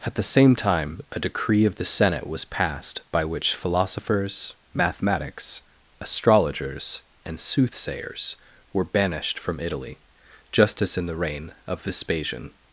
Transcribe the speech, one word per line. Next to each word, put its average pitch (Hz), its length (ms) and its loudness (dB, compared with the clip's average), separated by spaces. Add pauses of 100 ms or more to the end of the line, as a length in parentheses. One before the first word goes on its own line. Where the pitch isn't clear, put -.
At - 120 -8
the 107 80 0
same 135 320 8
time 85 460 0 (100)
a - 80 -8
decree 107 440 2
of 104 120 2
the - 100 -4
senate 87 400 2
was 78 180 -4
passed - 580 -4 (100)
by 80 120 2
which 80 300 -2
philosophers, 98 1000 -2 (180)
mathematics - 880 -2 (400)
(astrologers) - 1000 2 (240)
and 85 120 -8
soothsayers, - 1000 -2 (340)
were 92 140 0
banished 90 520 0
from 80 220 -6
Italy, 73 400 -6 (540)
just - 280 4
as - 160 0
in 87 100 -4
the 82 100 -4
reign 82 340 -6 (160)
of 90 140 -6
Vespasian. 78 680 -4 (220)